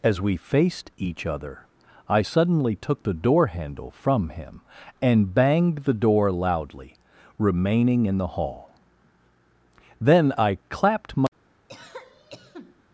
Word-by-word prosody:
As 105 -5 +2
we 100 0 -1
faced 150 - -1
each 90 -4 -7
other 75 -3 -8 0.4
I 105 +1 +3
suddenly 160 - +1
took 145 +10 -5
the 100 - -2
door 135 - +3
handle 75 -6 -10
from 130 -12 -1
him, - - -15 0.4
and 110 -7 +3
banged 150 +5 +3
the 140 -1 0
door 105 -2 +2
loudly, 90 -5 -4 0.4
remaining 110 +5 +2
in 95 0 -1
the 90 -2 -4
hall. - - -7 1.3
Then 150 +3 +6
I 105 -4 +1
clapped 210 -2 -1
my 135 -1 +3
110 Hz, 120 wpm, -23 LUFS, 95-140 Hz, 1.3 s, Then